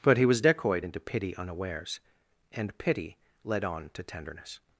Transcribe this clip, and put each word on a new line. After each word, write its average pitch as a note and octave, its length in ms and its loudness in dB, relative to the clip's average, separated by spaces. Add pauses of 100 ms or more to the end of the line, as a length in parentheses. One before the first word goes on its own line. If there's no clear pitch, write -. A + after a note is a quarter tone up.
But C3 160 8
he B2+ 80 6
was A#2+ 160 4
decoyed F#2+ 460 4
into F2 160 -8
pity G2 360 -4
unawares; F2+ 640 -6 (520)
and G#2 260 -6
pity F#2+ 400 -2 (260)
led G#2+ 200 0
on D#2+ 300 -6
to - 100 -10
tenderness. D#2 560 -12 (200)